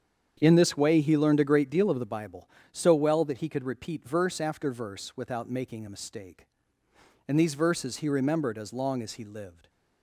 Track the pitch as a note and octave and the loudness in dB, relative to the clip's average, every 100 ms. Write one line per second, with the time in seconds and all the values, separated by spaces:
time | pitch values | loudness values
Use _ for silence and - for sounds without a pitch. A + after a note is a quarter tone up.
0 | _ _ _ _ D3+ E3+ F3 - D3 E3 | _ _ _ _ 6 8 6 2 4 4
1 | D3 D3+ D3+ D3 C#3+ D3 C3+ D#3 G3+ C3 | 4 2 4 2 4 2 2 0 0 -2
2 | A2 A2+ G#2 F2+ _ _ _ - F3+ D#3 | -4 -8 -10 -16 _ _ _ 2 4 6
3 | D3+ D#3 D3+ B2+ D#3+ D3 B2+ A#2+ - D#3 | 4 2 0 -2 -4 -6 -6 -8 -8 -10
4 | - E3 F3+ - D#3 D3+ D3 A#2+ A2 G2 | -4 -2 -2 -2 -6 -4 -6 -6 -10 -10
5 | - - A#2+ B2 A#2 B2+ B2+ A2+ G#2+ G2 | -14 -12 -8 -8 -6 -6 -6 -10 -14 -14
6 | - A2+ F#2 - _ _ _ _ _ _ | -14 -14 -16 -20 _ _ _ _ _ _
7 | _ _ - D3 E3+ C#3 E3 E3+ C3 - | _ _ -2 2 2 2 -2 0 -6 -6
8 | D3+ C#3 C3+ E3 C#3 G#2+ G#2 A#2+ C3+ C3 | -2 0 0 0 -2 -6 -10 -6 -4 -4
9 | G#2+ - G#2 G#2+ G2 E2+ _ _ _ _ | -8 -12 -14 -14 -16 -18 _ _ _ _